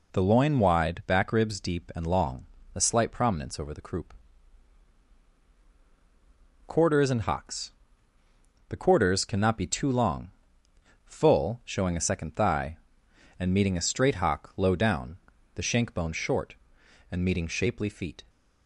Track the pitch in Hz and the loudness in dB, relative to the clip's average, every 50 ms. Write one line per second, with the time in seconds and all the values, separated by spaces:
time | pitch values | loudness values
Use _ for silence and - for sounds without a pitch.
0 | _ _ - 101 92 95 110 123 139 151 147 131 101 92 85 85 82 82 87 - | _ _ -2 0 4 4 4 4 4 4 4 4 4 4 4 4 2 0 -2 -6
1 | - - 92 92 101 - - 110 113 107 107 - - 95 87 87 - - - 87 | -2 0 2 2 2 2 2 0 0 0 -2 -8 -6 -4 -6 -6 -6 -10 -10 -6
2 | 82 82 90 95 85 67 64 64 - - - - - - - 101 - - - 117 | -2 0 2 2 2 0 -4 -10 -14 -18 -20 -20 -20 -12 -4 -2 -2 0 2 0
3 | 113 - - - 123 120 95 78 67 - - - 76 71 76 - - - - 85 | 0 0 -2 0 0 0 0 -2 -6 -8 -8 -10 -10 -10 -10 -12 -10 -8 -8 -8
4 | 76 - - - - - - - _ _ - - - _ _ - _ _ _ _ | -8 -8 -18 -20 -20 -20 -20 -20 _ _ -20 -20 -20 _ _ -20 _ _ _ _
5 | _ _ - _ _ _ _ _ _ _ _ _ _ _ _ _ _ _ _ _ | _ _ -20 _ _ _ _ _ _ _ _ _ _ _ _ _ _ _ _ _
6 | _ _ _ _ _ _ _ _ - _ _ _ - - - 156 165 165 151 143 | _ _ _ _ _ _ _ _ -20 _ _ _ -18 -4 0 2 2 4 4 4
7 | 143 131 131 117 101 - 71 67 - - - - - - _ _ _ _ _ _ | 4 2 0 0 0 -2 -4 -4 -6 -12 -12 -12 -12 -14 _ _ _ _ _ _
8 | _ _ _ _ _ _ _ _ _ _ _ _ _ _ - - - 185 185 156 | _ _ _ _ _ _ _ _ _ _ _ _ _ _ -12 0 2 4 4 6
9 | 104 90 92 95 - - - 98 104 113 110 - 92 - - - - 139 123 123 | 4 4 2 0 -2 -4 -2 0 0 0 0 0 -4 -4 -4 -2 -2 0 0 2
10 | 117 95 71 65 62 92 - _ _ _ _ _ _ _ _ - _ _ _ _ | 0 0 -2 -4 -10 -16 -20 _ _ _ _ _ _ _ _ -20 _ _ _ _
11 | _ - - - - 156 120 76 69 90 117 - _ - - - 95 90 85 85 | _ -20 -6 2 4 6 6 6 2 -2 -4 -6 _ -8 -4 -2 0 0 0 -2
12 | - - 98 - 82 78 - - 107 98 80 71 67 73 82 - _ _ _ _ | -2 -2 -2 -4 -6 -10 -2 0 2 2 2 0 -2 -6 -10 -14 _ _ _ _
13 | _ _ _ _ - - _ - 90 92 92 98 101 98 92 85 - - - - | _ _ _ _ -20 -20 _ -4 -2 0 2 2 2 2 0 -2 -2 -4 0 2
14 | 131 139 - 87 90 80 73 - - - _ - 95 92 92 82 110 110 95 69 | 2 2 2 2 0 0 0 -2 -6 -16 _ 0 2 2 2 2 2 0 0 -2
15 | 62 - 87 - _ - _ _ _ _ _ - - - - 120 117 110 _ 90 | -6 -12 -16 -18 _ -20 _ _ _ _ _ -8 -6 -2 0 0 -2 -2 _ -4
16 | 82 80 80 - - - 139 95 - _ - _ _ _ _ _ _ _ - - | -4 -4 -4 -6 -4 -2 -2 -2 -2 _ -16 _ _ _ _ _ _ _ -20 -20
17 | _ _ 90 90 90 92 90 90 82 80 - - 95 120 120 - 104 101 - - | _ _ -6 -2 -2 0 0 -2 -4 -6 -4 -2 -2 -2 -2 -4 -8 -8 -6 -8
18 | 98 78 - - - _ _ _ _ _ _ _ _ | -10 -10 -10 -16 -20 _ _ _ _ _ _ _ _